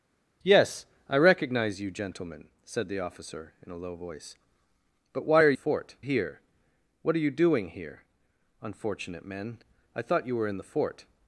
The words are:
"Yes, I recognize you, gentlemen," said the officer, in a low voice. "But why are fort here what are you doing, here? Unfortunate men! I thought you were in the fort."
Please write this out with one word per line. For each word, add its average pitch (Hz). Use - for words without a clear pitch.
"Yes, 180
I 139
recognize 123
you, 98
gentlemen," 87
said 107
the 98
officer, 82
in 90
a 87
low 87
voice. 85
"But 127
why 156
are 147
fort -
here 104
what 165
are 165
you 147
doing, 135
here? 82
Unfortunate 95
men! 98
I 120
thought 170
you 123
were 110
in 98
the 92
fort." -